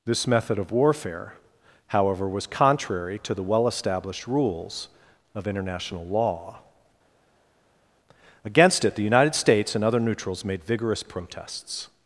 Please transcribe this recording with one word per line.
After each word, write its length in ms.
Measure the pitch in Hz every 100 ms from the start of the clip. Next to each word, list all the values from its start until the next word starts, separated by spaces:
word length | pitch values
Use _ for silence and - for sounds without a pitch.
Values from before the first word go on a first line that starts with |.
This 200 | - 113
method 320 | - 117 - 104
of 140 | 90
warfare, 640 | 113 147 151 92 85 98 - _ _ _ _ _
however, 400 | 104 98 92 98
was 200 | 98 -
contrary 720 | - 139 143 - 92 87 104
to 140 | -
the 80 | 98
well 240 | 92 110 120
established 580 | - 104 92 95 92
rules 640 | - 139 127 82 90 - - _ _ _ _
of 120 | 107 98
international 580 | 98 95 90 - 90
law. 540 | 85 104 113 85 85 - _ _ _ _ _ _ _ _ _ _ _ _ _ _ _ _ - _
Against 400 | 107 104 180 -
it 120 | 107 -
the 60 |
United 340 | 104 120 151 -
States 400 | - 107 104 110
and 80 |
other 160 | 107 117
neutrals 440 | 117 104 - 92
made 200 | 98 95
vigorous 400 | 90 117 113 104
protests. 880 | - 92 85 - 82 - - - - _